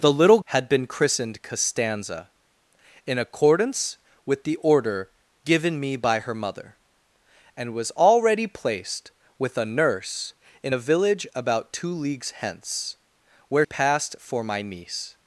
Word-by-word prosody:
The 150 Hz, -2 st, +7 dB
little 170 Hz, +10 st, +8 dB
had 130 Hz, -2 st, 0 dB
been 130 Hz, -3 st, +2 dB
christened 120 Hz, -7 st, 0 dB
Costanza, 110 Hz, -4 st, -2 dB, 0.8 s
in 130 Hz, -, -1 dB
accordance 160 Hz, -, +2 dB, 0.3 s
with 135 Hz, 0 st, -1 dB
the 155 Hz, +1 st, -2 dB
order 115 Hz, -, +2 dB, 0.3 s
given 165 Hz, -1 st, +2 dB
me 135 Hz, -1 st, -3 dB
by 115 Hz, -3 st, +1 dB
her 115 Hz, +1 st, -7 dB
mother, 105 Hz, -3 st, -9 dB, 0.8 s
and 120 Hz, -1 st, -7 dB
was 115 Hz, 0 st, -4 dB
already 225 Hz, +4 st, +5 dB
placed -, -, -5 dB, 0.3 s
with 130 Hz, -2 st, -3 dB
a -, -, 0 dB
nurse 110 Hz, -, -1 dB, 0.3 s
in 135 Hz, -1 st, 0 dB
a 130 Hz, -, +2 dB
village 190 Hz, -, +1 dB
about 115 Hz, -3 st, -2 dB
two 175 Hz, 0 st, -5 dB
leagues 145 Hz, -6 st, -5 dB
hence, -, -, -5 dB, 0.5 s
where 150 Hz, +2 st, +4 dB
passed 145 Hz, 0 st, +1 dB
for 125 Hz, -3 st, -5 dB
my 105 Hz, -2 st, -4 dB
niece. 90 Hz, -4 st, -9 dB
135 Hz, 140 wpm, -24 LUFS, 115-160 Hz, 0.8 s, little